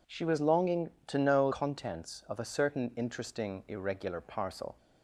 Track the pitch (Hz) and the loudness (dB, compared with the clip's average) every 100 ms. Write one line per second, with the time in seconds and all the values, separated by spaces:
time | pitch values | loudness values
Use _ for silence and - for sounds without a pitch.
0 | _ - 165 156 147 165 180 175 160 _ | _ -4 0 4 6 6 4 0 -2 _
1 | - 143 139 139 135 131 143 139 117 82 | -4 2 6 6 4 2 -2 -2 -6 -6
2 | 80 - - 107 113 - 143 143 120 117 | -8 -14 -8 -6 -4 0 0 0 -4 -2
3 | 120 - 113 - 104 95 - 101 95 92 | -4 -4 -8 -4 -4 -6 -8 -6 -4 -4
4 | 95 85 - - 95 - - - _ _ | -4 -6 -8 -6 -6 -6 -10 -12 _ _